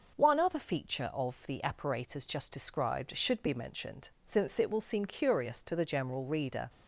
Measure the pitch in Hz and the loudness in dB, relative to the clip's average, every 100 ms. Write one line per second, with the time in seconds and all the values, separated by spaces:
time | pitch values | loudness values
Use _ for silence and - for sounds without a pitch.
0 | - - 294 294 359 302 - 160 - - | -16 4 6 8 4 0 -2 -2 -2 -4
1 | 127 123 127 127 - 135 143 - 143 123 | -2 -2 -2 -4 -6 -2 -2 -2 -2 -2
2 | 123 143 - 143 - 131 - - 120 131 | -4 -8 -4 -6 -4 -8 -6 -2 0 -2
3 | 135 - - 247 156 123 127 - - 104 | -4 -2 0 2 0 -2 -6 -8 -10 -10
4 | - - - 214 202 - 214 214 - 214 | -16 -16 0 2 2 2 2 2 0 -2
5 | 202 - 277 175 117 - - 170 165 139 | -2 0 2 4 0 -6 -4 -2 2 0
6 | 131 131 131 156 135 117 123 - | 0 -4 -2 -2 0 -2 -6 -10